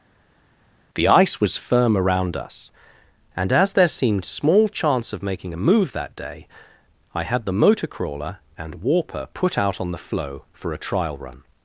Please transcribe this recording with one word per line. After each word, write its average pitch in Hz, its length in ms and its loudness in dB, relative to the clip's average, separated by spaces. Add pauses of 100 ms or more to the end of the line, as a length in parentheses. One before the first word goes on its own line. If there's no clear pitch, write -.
(960)
The 85 140 2
ice 165 320 6
was 98 160 2
firm 123 400 2
around 92 400 0
us, - 340 -10 (680)
and 95 160 0
as 175 220 2
there 180 140 6
seemed 107 360 0
small 196 420 2
chance 135 460 -2
of 92 100 -8
making 95 300 -4
a 82 100 -4
move 190 300 4
that 76 240 -6
day, 76 320 -12 (680)
I 85 80 -2
had 113 220 -2
the 98 80 -2
motor 160 340 2
crawler 76 520 -6 (200)
and 82 240 -10
warper 127 500 -2
put - 240 -2
out 202 240 0
on 90 120 -2
the 85 60 -6
floe 69 540 -6
for 82 200 -6
a 78 60 -6
trial 82 380 -4
run. 65 280 -14 (200)